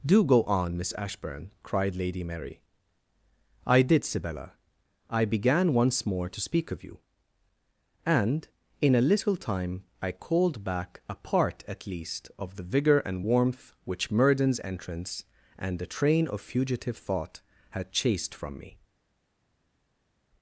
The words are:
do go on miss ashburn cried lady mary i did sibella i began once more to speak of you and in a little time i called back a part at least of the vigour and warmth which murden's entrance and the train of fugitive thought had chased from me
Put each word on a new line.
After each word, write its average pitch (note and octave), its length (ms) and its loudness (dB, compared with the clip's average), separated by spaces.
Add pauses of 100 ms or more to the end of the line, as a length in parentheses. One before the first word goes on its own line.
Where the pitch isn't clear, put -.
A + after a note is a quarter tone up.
do F#3+ 180 6
go B2+ 200 6
on F2+ 340 0
miss F2 160 -4
ashburn E2 580 -8 (120)
cried G2 320 -2
lady F2+ 280 -2
mary E2+ 380 -8 (1040)
i B2+ 160 6
did D3 200 4
sibella D#2 500 -6 (560)
i A2+ 160 2
began B2 480 2
once B2 320 2
more F2+ 240 -2
to - 120 -10
speak - 300 -4
of - 120 -8
you - 160 -16 (1040)
and C#3 420 2 (320)
in C3 160 4
a A#2+ 60 4
little F#3+ 340 2
time F#2 480 -4 (180)
i F#2 100 -4
called E3 520 -2
back F#2 460 -6
a G2 60 -8
part - 520 -2
at - 180 -10
least F2 520 -8
of F#2+ 180 -8
the F#2 80 -8
vigour C#3+ 360 4
and F#2 260 -4
warmth B2 500 0 (120)
which - 260 -6
murden's C3+ 480 4
entrance F2+ 640 -8 (340)
and F#2 220 -4
the F2+ 80 -6
train D#3+ 400 2
of G#2 140 -6
fugitive B2+ 560 -2
thought F2 440 -6 (300)
had - 240 -6
chased - 420 0
from C#2+ 220 -8
me - 200 -16 (1600)